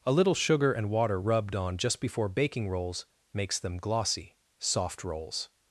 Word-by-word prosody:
A 130 - +2
little 185 +6 +6
sugar 145 -4 +4
and 110 -4 -2
water 110 -3 +2
rubbed 105 +1 +1
on 90 -2 -3
just 120 +4 +1
before 115 -5 -1
baking 120 -1 0
rolls 90 -1 -4 0.3
makes 100 -1 -1
them 90 -2 -6
glossy. 105 +3 -1 0.2
Soft - - 0
Rolls. 80 0 -5
105 Hz, 170 wpm, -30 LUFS, 95-120 Hz, 0.3 s, little